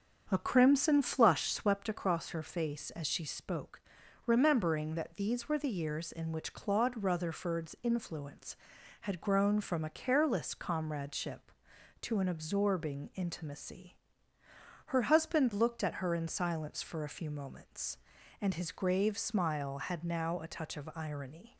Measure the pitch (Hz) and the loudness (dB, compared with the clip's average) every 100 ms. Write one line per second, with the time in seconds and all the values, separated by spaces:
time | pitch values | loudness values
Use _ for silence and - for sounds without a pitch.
0 | _ _ - 190 - 247 262 277 - 294 | _ _ -4 -2 4 8 8 6 6 4
1 | - - 214 147 - - 208 196 - 208 | 2 6 6 6 -2 0 2 2 -2 -2
2 | 196 170 - 165 156 175 156 139 - - | 0 0 -2 -8 -6 -4 -4 -4 -10 -6
3 | 156 - 156 - - 165 - - _ - | -4 -4 -6 -10 -6 -6 -6 -16 _ -20
4 | - - - 233 302 269 180 156 151 160 | -20 -8 2 4 6 4 2 0 -2 -4
5 | - - 202 247 - 302 277 190 156 151 | -6 -4 -2 -2 -2 -2 0 -2 -2 -2
6 | 170 - 160 160 - - - 202 247 247 | -6 -6 -4 -4 -6 -8 -2 2 2 0
7 | 190 175 170 160 175 165 165 - 240 233 | 0 0 -2 -4 -2 -2 -4 -4 0 0
8 | - 156 143 - - - - - - - | -2 -6 -8 -12 -16 -16 -18 -20 -20 -8
9 | - 180 - 196 202 208 - 170 156 - | -6 -2 2 4 4 2 0 -2 -2 -4
10 | - 262 311 190 - - - 165 156 151 | 2 4 4 2 -2 -8 -2 -2 0 -4
11 | 143 - 147 127 _ _ _ - - _ | -4 -6 -6 -8 _ _ _ -20 -20 _
12 | - 214 185 165 156 202 202 185 151 139 | -2 2 2 0 -2 2 2 2 -2 -4
13 | 147 - 175 - 151 143 - - 180 _ | -6 -4 -4 -4 -8 -8 -12 -14 -16 _
14 | _ _ _ _ - - - - - 262 | _ _ _ _ -20 -20 -20 -20 0 2
15 | 220 311 - 311 254 202 233 233 175 185 | 6 4 6 4 4 4 0 2 -4 0
16 | 185 170 165 - 175 165 156 - - 160 | 0 0 -2 -2 -2 -2 -4 -8 -8 -6
17 | 151 - 156 147 135 131 - - - - | -6 -6 -6 -4 -8 -12 -16 -10 -10 -10
18 | - - - - 202 175 170 - 185 185 | -18 -20 -20 -2 -2 -2 -6 -2 0 2
19 | 208 202 - 208 170 151 143 139 - 175 | 2 0 -2 0 0 0 -4 -6 -4 -4
20 | 170 170 165 175 160 - 160 151 147 160 | -2 -2 -2 -4 -6 -8 -8 -8 -8 -8
21 | 156 147 131 160 214 | -6 -6 -8 -12 -18